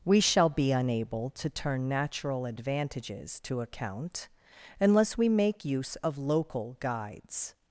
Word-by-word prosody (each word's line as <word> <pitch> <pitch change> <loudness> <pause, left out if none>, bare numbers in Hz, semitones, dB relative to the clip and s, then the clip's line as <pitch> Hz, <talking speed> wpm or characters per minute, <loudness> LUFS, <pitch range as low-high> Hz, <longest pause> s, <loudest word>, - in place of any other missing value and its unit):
We 195 +4 +7
shall 180 -4 +7
be 145 -2 +1
unable 120 -2 -1
to 155 - -5
turn 135 -3 -3
natural 135 -1 -2
advantages 120 -2 -5
to 125 -2 -4
account 120 - -7 0.5
unless 210 +2 +6
we 230 -1 +4
make 210 -1 +3
use 135 -4 -2
of 160 -3 -3
local 140 -4 -2
guides. 115 -5 -4
135 Hz, 130 wpm, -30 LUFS, 125-160 Hz, 0.5 s, We